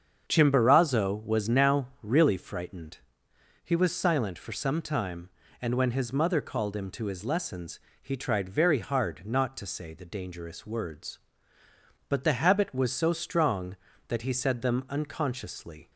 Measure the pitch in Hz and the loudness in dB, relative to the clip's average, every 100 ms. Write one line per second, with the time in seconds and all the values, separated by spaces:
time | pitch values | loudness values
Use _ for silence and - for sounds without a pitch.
0 | _ _ _ 165 147 131 117 147 165 123 | _ _ _ 4 6 6 6 6 6 2
1 | 98 104 110 110 104 123 139 143 131 - | 2 -2 0 0 2 4 4 2 -2 -12
2 | 107 135 147 92 - 95 87 90 78 - | 0 4 4 2 -4 -8 -6 -10 -12 -16
3 | _ _ _ _ _ _ - 170 180 - | _ _ _ _ _ _ -2 2 2 2
4 | 185 156 104 90 - - 139 156 - 147 | 2 2 0 -4 -10 -4 -2 -2 -2 -2
5 | 95 85 87 _ _ - 120 123 127 123 | -2 -6 -12 _ _ -8 -2 0 0 0
6 | 120 135 170 170 - 131 104 101 95 - | -2 0 2 0 -2 -2 -2 -2 -6 -4
7 | 107 92 107 170 - 90 85 - _ _ | -4 -4 -2 -4 -4 -8 -10 -12 _ _
8 | - 131 - 107 95 104 175 139 92 131 | -8 -6 0 0 0 2 4 2 0 0
9 | 95 78 95 127 131 - 98 - 82 78 | 0 -4 -2 0 -2 -4 -10 -10 -12 -12
10 | 87 101 92 87 85 - 104 113 87 76 | -8 -6 -6 -8 -10 -10 -6 -4 -4 -6
11 | - - _ _ _ _ _ _ _ _ | -14 -16 _ _ _ _ _ _ _ _
12 | _ 139 151 117 165 196 196 131 127 - | _ 0 0 2 4 4 0 0 -2 2
13 | 165 170 - 170 151 98 92 95 _ _ | 0 0 -2 2 2 0 -4 -10 _ _
14 | _ 117 117 123 139 123 123 120 - 143 | _ -4 -2 -2 -2 0 0 0 -2 -6
15 | 147 - 143 123 98 - 87 78 - | -6 -2 -2 -2 -8 -12 -12 -14 -16